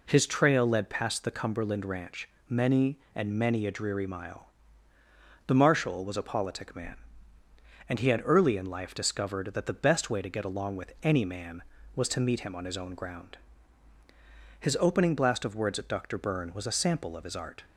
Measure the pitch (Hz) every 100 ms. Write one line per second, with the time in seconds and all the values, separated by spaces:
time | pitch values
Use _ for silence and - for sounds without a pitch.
0 | - 147 - - 151 131 120 113 101 -
1 | 117 - - - 113 107 107 104 98 92
2 | 87 - - _ _ 120 127 135 135 147
3 | _ - 107 104 117 117 104 98 107 98
4 | 95 90 85 - - _ - - _ _
5 | _ - - - - 131 143 160 101 90
6 | 95 101 - 117 95 - 98 85 85 -
7 | - - - - - - - - - 123
8 | 131 113 120 170 165 98 92 90 90 -
9 | 95 - 101 98 98 101 - 104 139 160
10 | - 104 95 107 98 98 101 95 90 -
11 | 156 151 95 90 85 85 - - - -
12 | 123 - 123 120 104 90 90 92 90 90
13 | 90 87 87 - - - - _ - -
14 | - - - - - - 151 - 180 185
15 | 175 139 127 120 113 107 104 98 - 98
16 | - 101 104 92 87 95 110 - 175 165
17 | 87 82 87 90 82 - -